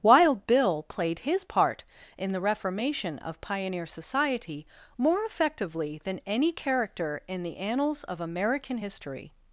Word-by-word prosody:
Wild 255 - +9
Bill 225 - +5
played 165 +1 -3
his 360 +8 0
part - - +2 0.3
in 190 +1 -3
the 185 -1 -2
reformation 205 - -1
of 165 0 -9
pioneer 190 -4 -3
society 170 - -2 0.3
more 325 - +3
effectively 190 - -2
than 190 -1 -4
any 245 +12 +2
character 220 - -1
in 185 -1 -5
the 170 -2 -7
annals 280 +9 -1
of 180 -1 -7
American 225 +10 -1
history. 195 - -8
200 Hz, 140 wpm, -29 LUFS, 170-270 Hz, 0.3 s, Wild